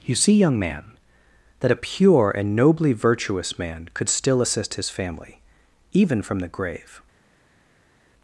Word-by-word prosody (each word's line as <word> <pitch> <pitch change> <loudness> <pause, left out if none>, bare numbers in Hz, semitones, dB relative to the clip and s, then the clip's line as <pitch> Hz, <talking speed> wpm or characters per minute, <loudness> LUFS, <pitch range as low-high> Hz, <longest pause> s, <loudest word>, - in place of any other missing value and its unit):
"You 125 - -3
see, 205 - +5
young 185 - +4
man, 80 -7 -5 0.8
that - - +1
a - - +3
pure 190 - +3
and 100 +1 -3
nobly 150 +3 +4
virtuous 110 -6 -2
man 85 -1 -9
could 120 - -4
still 130 +3 +2
assist 120 - -2
his - - -4
family, 90 -6 -10 0.5
even 175 - +2
from 100 -1 -6
the 90 - -7
grave. - - -10
110 Hz, 145 wpm, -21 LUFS, 95-140 Hz, 0.8 s, see